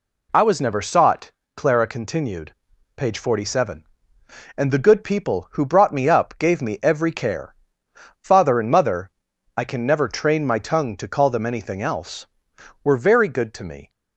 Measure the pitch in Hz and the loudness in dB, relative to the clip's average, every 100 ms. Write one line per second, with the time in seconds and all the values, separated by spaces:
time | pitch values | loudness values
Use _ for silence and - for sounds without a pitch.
0 | _ _ _ 151 220 151 127 104 - 180 | _ _ _ 2 2 0 -2 -2 0 4
1 | 147 82 - _ _ - 143 120 113 120 | 4 2 -6 _ _ -4 2 2 0 -4
2 | 110 160 135 87 78 _ _ _ _ - | -6 -6 -4 -8 -12 _ _ _ _ -8
3 | 127 104 127 107 101 131 113 80 _ _ | -8 -6 -2 -2 -2 -4 -4 -6 _ _
4 | _ _ _ - - - 139 139 196 208 | _ _ _ -20 -16 -4 0 2 4 4
5 | - 202 139 95 - - 139 180 202 143 | 2 -4 -2 -6 -6 -6 2 4 4 2
6 | 135 151 - - 160 170 117 101 143 151 | 2 2 0 -2 -2 0 -4 -2 -2 0
7 | 165 160 117 82 67 _ _ _ _ _ | -4 -4 -6 -6 -10 _ _ _ _ _
8 | - _ - 190 156 120 110 170 135 90 | -20 _ 2 4 4 2 2 2 2 -4
9 | 98 _ _ _ _ - 123 131 117 151 | -8 _ _ _ _ -8 -6 -6 -2 0
10 | 123 - 151 156 143 113 - 165 135 95 | 0 -2 -2 0 0 -2 -2 -2 -2 -8
11 | 104 - 139 120 113 120 - 95 131 107 | -8 0 0 0 -4 -6 -8 -6 -6 -6
12 | - - - _ _ _ - _ 143 131 | -10 -18 -18 _ _ _ -20 _ 0 2
13 | 151 240 202 127 113 - 95 71 - _ | 4 4 2 -2 -6 -8 -14 -14 -20 _
14 | _ | _